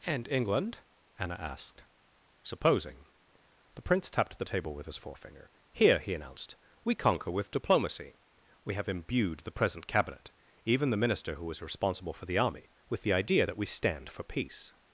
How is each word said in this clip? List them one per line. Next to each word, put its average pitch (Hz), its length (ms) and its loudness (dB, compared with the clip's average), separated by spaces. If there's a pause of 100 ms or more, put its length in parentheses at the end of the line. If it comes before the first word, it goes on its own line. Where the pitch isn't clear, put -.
"And 131 240 0
England?" 131 500 0 (400)
Anna 87 160 0
asked. 78 480 -8 (580)
"Supposing?" 85 640 0 (720)
The - 80 -12
Prince 185 260 2
tapped - 300 0
the - 60 -2
table 82 280 -4
with 73 140 -10
his - 100 -10
forefinger. - 540 -14 (200)
"Here," 139 280 6
he 90 160 -2
announced, 69 400 -8 (280)
"we 233 120 0
conquer 92 340 2
with 95 220 -2
diplomacy. 113 640 0 (500)
We 110 80 -4
have 101 160 -2
imbued 92 520 0
the - 100 -10
present 101 360 0
Cabinet, - 440 0 (340)
even 131 240 4
the 110 80 2
Minister 104 380 0
who 82 160 -6
is 80 100 -8
responsible 87 520 -2
for - 120 -10
the 90 120 0
army, 113 320 0 (200)
with - 140 -2
the 101 100 4
idea 110 320 4
that 90 140 -2
we 101 80 0
stand 76 440 -2
for - 140 -12
peace. - 480 -6 (220)